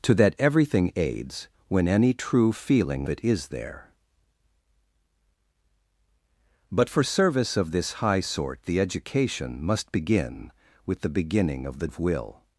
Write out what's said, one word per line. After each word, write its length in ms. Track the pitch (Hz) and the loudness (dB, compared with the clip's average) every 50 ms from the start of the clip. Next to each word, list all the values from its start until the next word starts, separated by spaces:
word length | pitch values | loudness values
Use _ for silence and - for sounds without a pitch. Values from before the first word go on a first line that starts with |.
| - | 4
To 100 | - 113 | 4 6
that 200 | 92 107 98 - - | 6 6 4 4 2
everything 520 | 135 143 143 160 151 147 - 98 90 85 - | 0 2 4 2 2 4 2 2 2 2 0
aids, 520 | 95 82 67 57 53 60 65 - - - - _ _ _ | -2 -2 -2 -2 -6 -10 -10 -12 -14 -16 -16 _ _ _
when 200 | _ 95 95 87 | _ 0 2 2
any 260 | 87 95 104 117 127 123 | 4 4 4 4 2 2
true 380 | - - - - 123 113 113 | 0 -4 0 2 4 4 4
feeling 560 | 110 - - - 139 123 87 69 69 65 67 76 | 2 -2 0 2 2 2 2 0 -2 -4 -2 -4
it 120 | 73 - | -4 -2
is 260 | - 117 113 82 - - | 0 0 0 0 -2 -8
there. 420 | 69 62 57 58 - - - _ _ _ _ _ _ _ _ _ _ _ _ _ _ _ _ _ _ _ _ _ _ _ _ _ _ _ _ _ _ _ _ _ _ _ _ _ _ _ _ _ _ _ _ _ _ _ _ _ _ _ _ _ _ _ _ _ | -10 -10 -8 -10 -12 -16 -18 _ _ _ _ _ _ _ _ _ _ _ _ _ _ _ _ _ _ _ _ _ _ _ _ _ _ _ _ _ _ _ _ _ _ _ _ _ _ _ _ _ _ _ _ _ _ _ _ _ _ _ _ _ _ _ _ _
But 180 | 101 104 123 - | 0 0 0 2
for 140 | - 151 | 2 0
service 540 | 139 - - - 190 185 139 131 117 - - | 0 2 2 2 2 2 2 0 -2 0 0
of 140 | 104 92 80 | -2 -2 0
this 220 | 82 90 82 - | -2 -2 -2 -2
high 280 | - - 120 107 98 95 | -6 -2 0 0 0 0
sort, 400 | 90 - - - 73 65 65 - _ | 0 -2 -4 -4 -6 -6 -8 -8 _
the 140 | - 85 90 | -2 0 0
education 800 | 98 92 - - - - - 135 139 113 - - 69 64 60 65 | 0 0 -2 -8 -8 -4 -2 -2 -2 -2 -4 -6 -8 -8 -8 -6
must 280 | 76 87 110 104 - _ | -2 -2 -2 -2 -4 _
begin 640 | - 98 78 76 110 98 69 60 57 53 53 57 _ _ _ _ _ _ _ | -4 -4 0 2 0 0 0 -2 -8 -14 -16 -18 _ _ _ _ _ _ _
with 160 | - 92 - | -6 -4 -4
the 80 | - 80 | -4 -2
beginning 580 | 73 98 85 78 90 107 92 78 69 65 65 | -2 -2 -2 0 2 2 2 2 0 -4 -6
of 140 | 69 65 69 | -8 -6 -6
the 80 | 82 | -8
of 140 | 76 - - | -8 -4 -2
will. 420 | 85 90 85 65 57 50 - _ _ _ _ | -2 0 0 -2 -4 -10 -14 _ _ _ _